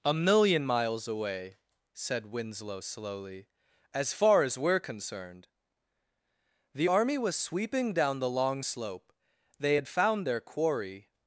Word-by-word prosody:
"A 145 Hz, -, +3 dB
million 185 Hz, -2 st, +5 dB
miles 115 Hz, -2 st, 0 dB
away," 100 Hz, -4 st, -5 dB, 0.4 s
said 120 Hz, -3 st, -4 dB
Winslow 105 Hz, -3 st, -8 dB
slowly, 100 Hz, -2 st, -9 dB, 0.5 s
"as 140 Hz, 0 st, -1 dB
far 215 Hz, 0 st, +7 dB
as 130 Hz, -2 st, 0 dB
we're 175 Hz, +8 st, +3 dB
concerned." 95 Hz, -, -10 dB, 1.3 s
The 160 Hz, +6 st, +1 dB
army 225 Hz, +10 st, +3 dB
was 210 Hz, -9 st, -1 dB
sweeping 225 Hz, +6 st, -1 dB
down 140 Hz, -6 st, +1 dB
the 125 Hz, -, 0 dB
long 130 Hz, +2 st, -1 dB
slope: 115 Hz, -7 st, -6 dB, 0.4 s
they 145 Hz, +1 st, +3 dB
had 145 Hz, -2 st, +2 dB
found 205 Hz, +2 st, +2 dB
their 115 Hz, -, -1 dB
quarry. 105 Hz, -12 st, -3 dB
130 Hz, 135 wpm, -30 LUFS, 105-175 Hz, 1.3 s, far